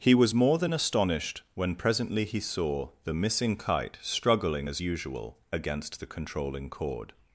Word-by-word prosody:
He 125 0 +10
was 120 -3 +6
more 125 +7 +6
than 175 -1 0
astonished 95 - +1
when 90 -2 -1
presently 110 +1 +1
he 105 0 -3
saw 70 -8 -2 0.2
the 80 - -3
missing 110 +4 +1
kite - - -2
struggling 80 -12 +2
as 70 0 -3
usual 85 -7 -5 0.2
against 75 0 -4
the - - -9
controlling 70 -1 -6
cord. - - -7
100 Hz, 155 wpm, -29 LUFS, 75-115 Hz, 0.2 s, He